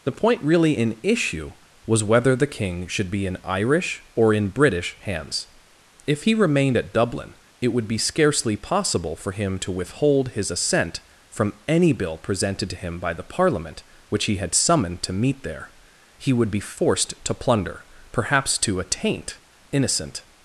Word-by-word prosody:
The - - -2
point 230 +2 +2
really 160 0 +4
in 115 -2 -1
issue 90 - 0 0.3
was 110 0 +3
whether 120 +5 +5
the 145 +3 +2
King 90 -10 -6
should 95 0 -3
be 100 -1 -2
in 90 0 -6
Irish 125 - 0
or 110 -2 +5
in 105 -1 0
British 130 -7 +1
hands. - - -5 0.6
If 145 +1 0
he 225 - +4
remained 140 - +3
at - - -1
Dublin, 115 +1 -1 0.2
it 125 - +1
would 120 -3 -2
be 115 - -2
scarcely 145 -4 +3
possible 105 - -1
for 100 - -7
him 95 -2 -4
to 95 - -5
withhold 130 +9 +1
his 100 -7 -4
assent 90 - +1 0.3
from 105 -2 -2
any 165 0 +5
bill 80 -8 -5
presented 100 +2 -3
to - - -7
him 85 -2 -9
by 85 - -3
the 90 +2 -11
Parliament 85 - -1 0.3
which 105 - 0
he 105 - 0
had 90 -2 -5
summoned 95 - +4
to 95 - -2
meet 130 +8 -1
there. - - -11 0.4
He 135 - 0
would 120 -4 +2
be 105 0 -2
forced - - -1
to - - -1
plunder, - - -1 0.3
perhaps - - +3
to - - 0
attaint, - - -3 0.3
innocent - - 0
110 Hz, 175 wpm, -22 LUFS, 95-145 Hz, 0.6 s, whether